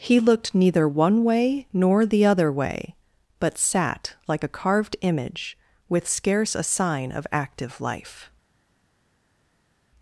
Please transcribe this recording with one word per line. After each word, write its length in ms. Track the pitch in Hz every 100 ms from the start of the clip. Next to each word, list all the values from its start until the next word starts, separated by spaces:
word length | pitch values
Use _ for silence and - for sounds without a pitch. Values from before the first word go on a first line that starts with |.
He 160 | - 240
looked 360 | 226 226 -
neither 320 | 185 185 170 156
one 360 | 147 165 220
way 440 | 233 226 247 277 -
nor 360 | 185 185 196 220
the 180 | 208
other 260 | 208 190 156
way, 440 | 139 131 50 - - _ _ _ _
but 200 | 160 -
sat 560 | - 196 156 - - - -
like 180 | 151
a 100 | 170
carved 420 | - 190 202 208 -
image 560 | 180 156 123 - - - _ _ _
with 180 | 175 170
scarce 480 | - 196 202 214 -
a 80 |
sign 480 | 165 - 180 143 127
of 160 | - -
active 480 | 151 139 - 120 -
life. 500 | 120 110 - - - _ _ _ _ _ _ _ _ _ _ _ _ _ _ _ _ _